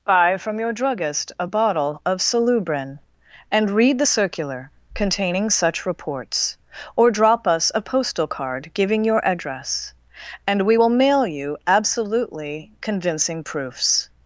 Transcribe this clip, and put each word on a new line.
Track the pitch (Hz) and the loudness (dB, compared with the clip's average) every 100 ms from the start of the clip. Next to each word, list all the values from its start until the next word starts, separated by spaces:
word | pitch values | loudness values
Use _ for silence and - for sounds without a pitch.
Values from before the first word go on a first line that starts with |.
Buy | - 185 175 | 4 4 4
from | 190 220 214 | 2 -4 -4
your | 226 | -4
druggist | 226 269 226 156 147 - - | -2 -2 0 -4 -4 -8 -6
a | |
bottle | 180 214 220 165 143 151 - | -2 2 2 2 0 -2 -2
of | 185 | -2
SALUBRIN, | - 240 233 240 170 143 135 143 _ _ _ - _ | 0 2 2 2 0 -4 -4 -12 _ _ _ -20 _
and | 214 214 | 2 2
read | 202 247 254 | 4 4 4
the | |
circular, | 277 - 190 - 143 127 131 _ _ | 0 2 0 -2 -6 -8 -12 _ _
containing | - 202 - 185 185 214 | -4 -2 0 -2 -2 -2
such | - 170 - | 2 0 0
reports; | 185 170 - 135 - - - - _ - - | -6 -6 -6 -8 -6 -6 -6 -8 _ -18 -6
or | - 233 | 4 4
drop | 208 220 226 196 | 6 4 4 2
us | 165 - | 0 0
a | 220 | -2
postal | - 262 254 - 156 | -2 -2 -2 -2 -4
card, | - 135 131 147 | -4 -6 -6 -6
giving | - 196 214 | -2 0 2
your | 220 220 - | 2 2 0
address, | 175 147 131 - - - _ _ - - - - | -2 -6 -10 -6 -8 -8 _ _ -20 -18 -8 -2
and | 202 | 0
we | 190 | 4
will | 226 233 | 4 4
mail | 240 269 277 214 | 4 4 4 0
you | 147 143 147 - | -4 -6 -4 2
absolutely | 196 214 - 208 226 247 156 147 151 151 _ | 2 2 -4 -2 -2 -2 -8 -8 -10 -12 _
convincing | - 202 175 156 - 165 | -4 -2 -2 -2 -4 -4
proofs. | 151 151 131 - - - - _ | -6 -6 -6 -4 -2 -2 -4 _